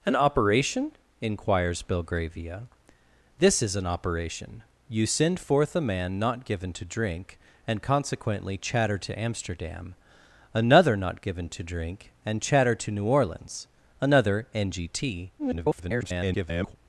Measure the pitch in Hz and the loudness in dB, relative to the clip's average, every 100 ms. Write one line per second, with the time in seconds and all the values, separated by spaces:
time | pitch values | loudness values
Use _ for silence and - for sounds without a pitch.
0 | - 127 143 - 101 113 143 262 302 - | 2 4 4 4 4 4 2 -2 -4 -8
1 | _ _ 113 104 - 95 87 87 - 90 | _ _ -6 -4 2 2 2 -2 -2 -4
2 | 82 87 82 85 82 92 120 _ _ _ | -2 -4 -4 -8 -12 -12 -14 _ _ _
3 | _ _ _ - 190 - 110 98 92 87 | _ _ _ 2 4 4 0 0 -2 -2
4 | 92 85 82 - - 107 - _ _ 110 | -2 -2 -4 -8 -12 -16 -20 _ _ 0
5 | 110 - 160 185 - 143 147 180 135 92 | 0 2 2 2 2 2 2 0 0 0
6 | 90 95 113 123 - 101 92 85 85 - | -2 0 -2 -2 -6 -4 -4 -8 -8 -4
7 | 110 85 92 - - _ - 110 - 143 | -2 -4 -8 -20 -20 _ -6 -4 0 0
8 | 139 135 - 98 92 98 - 123 107 101 | 0 -6 -4 -4 -4 -6 -2 0 0 -2
9 | - 95 117 113 - 85 82 85 90 90 | -4 -6 -4 -6 -8 -8 -8 -10 -14 -16
10 | _ - - - _ 113 117 156 156 104 | _ -20 -20 -20 _ 0 8 8 8 2
11 | 90 - 104 90 85 - 87 87 82 95 | -2 -4 -8 -6 -8 -8 -8 -4 -6 -8
12 | - _ 110 107 - 143 123 113 - 104 | -16 _ -4 -4 2 4 4 2 -2 -2
13 | 104 143 101 - - - - _ _ _ | 2 2 2 -2 -14 -16 -16 _ _ _
14 | 139 143 104 101 113 110 98 90 85 - | 4 6 6 0 -2 -2 -2 -2 -6 -4
15 | 143 90 92 - 285 82 85 - 87 82 | -6 -6 -12 -6 -4 0 -2 -2 -2 -4
16 | - 90 95 92 87 87 95 - | -2 -2 0 0 -2 -2 -4 -8